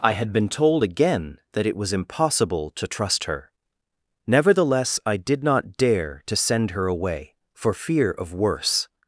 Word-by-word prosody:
I 110 -1 +5
had 110 -2 -4
been 105 -2 +1
told 155 +4 +3
again 80 -5 0
that 105 0 -1
it 110 - -1
was 100 -1 -3
impossible 100 - 0
to - - -4
trust - - -1
her. - - -7 0.8
Nevertheless, 140 - +4
I 105 -2 0
did 140 +9 -2
not 130 -9 0
dare 80 - 0
to 110 - -4
send 115 -2 +2
her 95 0 -3
away 85 -4 -4 0.2
for - - -1
fear 160 -4 0
of 90 -1 -9
worse. 105 +4 +1
105 Hz, 165 wpm, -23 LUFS, 90-135 Hz, 0.8 s, I